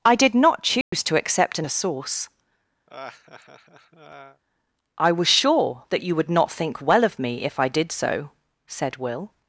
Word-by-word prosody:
"I 230 +1 +7
did 265 0 +4
not 310 +7 +4
choose 240 -9 0
to 160 - -1
accept 175 +2 +1
an 155 - -4
a 150 - -7
source. 140 -5 -4 2.7
I 165 +2 +3
was 170 0 -1
sure 280 -1 +4
that - - -2
you 180 -1 -3
would 160 0 -2
not 170 -1 +1
think 160 -3 -7
well 220 +11 +4
of 215 - -1
me 125 0 -6
if 140 - -6
I 130 -1 +2
did 155 +5 -2
so," 145 -2 -4 0.4
said 140 -3 -7
Will. 130 - -8
170 Hz, 165 wpm, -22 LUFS, 145-220 Hz, 2.7 s, I